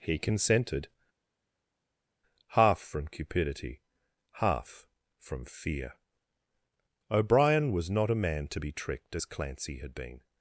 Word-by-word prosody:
He 80 - -1
consented, 110 - +2 1.6
half 110 -3 +6
from 75 0 -7
cupidity, 80 -2 -4 0.6
half - - -1 0.3
from 60 -2 -10
fear. 70 -5 -7 1.2
O'Brien 140 +7 +5
was 85 -1 -2
not 110 +3 +1
a 115 - +3
man 80 -8 -2
to - - -6
be 75 -1 -5
tricked - - -7
as - - -2
Clancy 65 -2 -8
had 70 -4 -13
been. 60 0 -11
80 Hz, 115 wpm, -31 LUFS, 70-110 Hz, 1.6 s, half